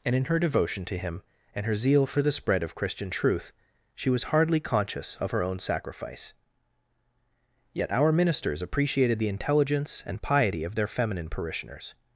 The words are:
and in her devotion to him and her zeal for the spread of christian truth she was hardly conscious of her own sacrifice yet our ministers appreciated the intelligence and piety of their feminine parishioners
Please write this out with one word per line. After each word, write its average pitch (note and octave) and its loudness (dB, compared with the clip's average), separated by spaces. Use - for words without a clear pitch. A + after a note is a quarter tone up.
and B2 2
in C3 2
her D#3+ 2
devotion A#2 2
to F#2+ -4
him E2+ -4
and G2+ -4
her A2+ 0
zeal C3+ 4
for - 0
the C#3+ 2
spread F#2+ 2
of E2 -6
christian G2 -4
truth F#2+ 0
she - -2
was B2+ 2
hardly D#3+ 2
conscious G#2 -2
of - -2
her G#2 0
own F#2 -2
sacrifice - -6
yet - -2
our C#3+ 4
ministers D#3 2
appreciated B2 0
the A2 0
intelligence C#3+ 0
and - -6
piety G#2+ 2
of F#2 -6
their G#2+ 0
feminine F#2+ -2
parishioners - -6